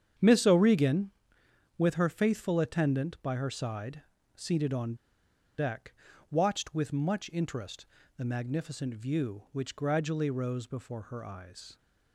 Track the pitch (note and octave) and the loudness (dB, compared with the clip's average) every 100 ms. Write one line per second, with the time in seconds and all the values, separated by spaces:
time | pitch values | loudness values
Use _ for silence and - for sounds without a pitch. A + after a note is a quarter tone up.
0 | _ _ G3 A#3+ G#3 F3 A3 G3+ C#3 D#3+ | _ _ 6 8 8 8 8 6 4 2
1 | G3 _ _ _ _ _ _ - E3+ E3 | -2 _ _ _ _ _ _ 0 0 2
2 | E3+ - G#3+ A3 - E3+ D#3 E3+ D3+ C3+ | 0 2 0 2 0 0 0 2 2 2
3 | D#3 - C3+ B2+ C3+ - A#2+ G#2+ A2 D3+ | -2 -6 -6 -4 -4 -4 -6 -6 -8 -12
4 | _ _ _ - - E3+ D3 C3 A#2 A#2 | _ _ _ -16 -2 0 0 -2 -4 -6
5 | _ _ _ _ _ - C#3 A2 - _ | _ _ _ _ _ -4 -4 -4 -14 _
6 | - - _ D3 G3 - - D#3 C#3+ C#3+ | -20 -20 _ 0 2 0 -6 -4 -2 -2
7 | D#3 G3+ - E3+ E3+ C3 F#2+ - - _ | 0 -2 -4 -4 -4 -6 -10 -16 -20 _
8 | _ - B2 B2 B2 D3+ D#3 C3+ C3 A2 | _ -8 -4 -4 -4 -6 -6 -6 -6 -6
9 | B2 D#3+ B2 G2+ - C#3 C3 - C#3+ D#3 | -4 -2 -2 -6 -10 -8 -8 -4 0 0
10 | D#3+ D#3 D3+ B2+ B2+ B2 A#2 C3 - A#2 | 0 -2 0 0 -2 -4 -6 -10 -8 -12
11 | G#2 A#2+ G#2+ F#2+ F2+ F2 - - _ _ | -10 -12 -10 -14 -16 -18 -20 -20 _ _
12 | _ | _